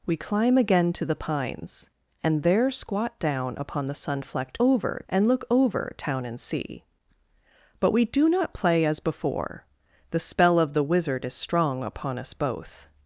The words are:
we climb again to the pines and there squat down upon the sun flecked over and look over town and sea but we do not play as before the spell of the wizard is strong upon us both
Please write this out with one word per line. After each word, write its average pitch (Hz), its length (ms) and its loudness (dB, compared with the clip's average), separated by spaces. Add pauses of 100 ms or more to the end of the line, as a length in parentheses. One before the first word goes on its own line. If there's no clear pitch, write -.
we 170 120 0
climb 233 400 2
again 180 360 4
to 175 120 -4
the 151 100 0
pines - 760 -6 (320)
and 156 180 2
there 208 300 4
squat - 480 -6
down 131 380 -2
upon 143 280 -4
the 139 100 -4
sun 139 280 -4
flecked - 360 -8
over 254 480 0
and 196 180 2
look 254 240 0
over 247 460 2
town 131 280 -4
and 120 140 -8
sea - 460 -8 (960)
but - 120 4
we 240 120 4
do 285 240 4
not 359 260 0
play 165 300 2
as 156 160 0
before - 680 -4 (460)
the 165 80 0
spell 175 400 4
of 147 140 0
the 147 100 2
wizard 147 400 0
is 127 100 -6
strong 147 480 0
upon 123 380 -6
us - 140 -10
both - 520 -6 (200)